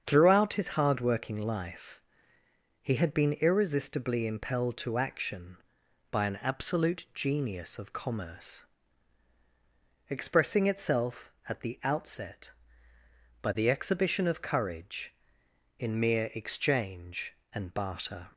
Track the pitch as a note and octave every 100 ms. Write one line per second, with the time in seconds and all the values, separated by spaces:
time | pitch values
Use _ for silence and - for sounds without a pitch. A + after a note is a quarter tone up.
0 | - D3 E3+ G3 G#3 - F3 - C#3+ C3
1 | A#2+ A#2 - G#2+ G#2+ G#2+ F2 - - -
2 | _ _ _ _ _ _ _ _ - B2
3 | D#3 D3+ D3 D3 D#3+ F#3+ G3 C#3+ - C#3+
4 | B2 A#2+ A2+ A2 - B2+ B2 A#2 B2 A#2
5 | C3+ - - F#2+ F2 F2+ _ _ _ _
6 | _ A2 G#2 G2 C3 C3 - F3 E3 F3+
7 | - - C#3 D3 C3 F#2 E2+ - G2 -
8 | - A2 E2+ F2 - - - _ _ _
9 | _ _ _ _ _ _ _ _ _ _
10 | _ C3+ - E3+ D3 G#3 G3 G3 - C3
11 | A#2+ - - _ - A2 A#2 - C3+ D3+
12 | - - F#2+ - - - - - - -
13 | _ - _ _ A2 G#2+ A2+ C3+ - F3+
14 | F#3+ - F3 D#3+ - C#3+ G2+ E2 E2+ -
15 | - _ _ _ _ _ _ _ A#2 A2
16 | A2+ A2+ A2 A2+ - - - C3 G2 F2+
17 | F2 F2+ - _ _ A2 F#2+ - G2 F2+
18 | - F#2 F2